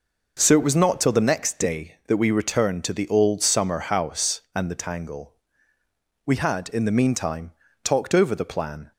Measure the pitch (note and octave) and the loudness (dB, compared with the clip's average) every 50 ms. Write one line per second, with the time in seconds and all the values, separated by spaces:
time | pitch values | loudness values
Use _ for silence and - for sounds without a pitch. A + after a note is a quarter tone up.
0 | _ _ _ _ _ _ _ - - - D3+ D#3 C#3 C#3+ C3+ E3 F#3 F3+ - - | _ _ _ _ _ _ _ -2 4 6 6 6 4 2 4 4 4 2 2 2
1 | - C3 A2 A2+ G#2+ B2 D#3+ - - - - _ G2 F2+ E2 D#2 D#2 E2+ - _ | 0 2 2 4 2 2 0 0 -2 -8 -4 _ -2 -2 -2 -4 -8 -14 -18 _
2 | _ - A2 G#2 A2+ A2 G#2+ G#2+ G2+ - - A#2+ A2+ G2+ F#2 F2 - - F#2+ G2+ | _ 0 0 2 2 2 2 0 0 0 0 0 0 0 -2 -4 -6 -6 -6 -6
3 | G2 - G2+ G#2+ G#2+ G#2 G#2 F#2+ - - - A2 G2 F#2 F2 D#2+ - - G#2 F#2+ | -4 0 2 4 4 2 2 0 -2 0 0 0 0 -2 -4 -6 -4 -2 -2 -2
4 | E2 D2+ - - - - - - _ _ _ F#2+ F#2 F2 E2+ - - F2 F2 E2+ | -2 -4 -6 -6 -4 -4 -6 -8 _ _ _ -4 -4 -4 -6 -8 -8 -8 -8 -8
5 | E2 D2+ D2 C#2+ C#2+ - _ _ _ _ _ _ _ _ _ _ _ _ _ _ | -10 -10 -12 -12 -14 -16 _ _ _ _ _ _ _ _ _ _ _ _ _ _
6 | _ _ _ _ _ C#3 C#3 - D#3+ D#3+ G#2 F#2 F2+ - - A#2 A2+ G#2+ G#2 A#2+ | _ _ _ _ _ -2 0 0 0 -2 -2 -2 -6 -6 -4 -2 0 2 2 2
7 | C3 C3 B2 - - E2 D#2+ E2 E2 F2 _ _ _ _ _ _ _ - C#3+ B2+ | 2 2 0 0 -2 -4 -4 -6 -10 -14 _ _ _ _ _ _ _ 0 0 0
8 | - - - F3+ F#3+ C#3 A2 F2 F#2 - - F2 E2 D2+ D2 D2+ D2 - _ | 2 4 4 4 4 4 0 -4 -4 -4 -4 -6 -6 -6 -8 -12 -14 -16 _